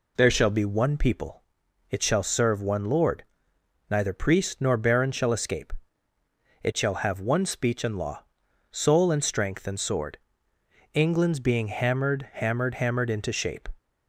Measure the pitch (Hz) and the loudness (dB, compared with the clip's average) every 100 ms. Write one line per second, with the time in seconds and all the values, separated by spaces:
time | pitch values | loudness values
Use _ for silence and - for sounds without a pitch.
0 | _ - 123 - 110 107 104 104 135 147 | _ 4 4 6 2 2 0 0 0 2
1 | 131 - 76 - _ _ _ _ _ 98 | 2 0 -8 -12 _ _ _ _ _ -4
2 | - 110 95 - 117 101 98 104 101 156 | 0 0 0 0 2 2 0 -2 0 2
3 | 147 - - _ _ _ _ _ _ 104 | 2 -2 -10 _ _ _ _ _ _ -2
4 | 98 92 139 180 190 - 135 117 113 120 | 0 -2 2 2 2 -2 0 2 4 2
5 | 135 - 123 113 - 82 - - _ _ | 0 -2 -2 -2 -4 -6 -6 -8 _ _
6 | _ _ _ _ _ _ - - 107 92 | _ _ _ _ _ _ -4 0 -2 0
7 | 107 95 98 165 190 - 123 117 120 101 | -2 -2 0 0 0 -2 -2 -2 -4 -4
8 | 76 - _ _ _ _ _ - - 156 | -6 -8 _ _ _ _ _ -2 4 4
9 | 180 151 - - 101 92 - 98 - 95 | 4 0 -2 -2 -4 -4 -8 -6 -2 -2
10 | 76 - _ _ _ _ _ _ _ 147 | -4 -12 _ _ _ _ _ _ _ 0
11 | 160 165 170 151 123 120 107 - 123 127 | 2 2 2 2 0 0 -2 -2 0 0
12 | 139 139 135 - 113 120 127 120 123 123 | 0 -2 -6 -4 -2 0 -2 -2 -2 0
13 | 120 107 123 117 85 - - - _ _ | -2 -2 -2 -4 -4 -6 -10 -10 _ _